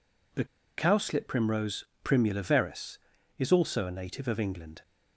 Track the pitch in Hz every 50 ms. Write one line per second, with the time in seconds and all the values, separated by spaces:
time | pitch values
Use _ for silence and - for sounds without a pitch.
0 | _ _ _ _ _ _ _ - - _ _ _ _ _ _ - - 170 202 208
1 | - - - - - - - 127 113 107 110 110 107 107 - - - _ _ _
2 | _ - 135 127 117 107 98 101 95 - 151 131 98 87 - - - - - _
3 | _ _ _ _ _ _ _ - 135 - 180 180 165 - - 120 95 90 90 92
4 | 92 87 - - 131 123 110 107 107 98 92 87 82 78 78 - _ _ _ _
5 | _ _ _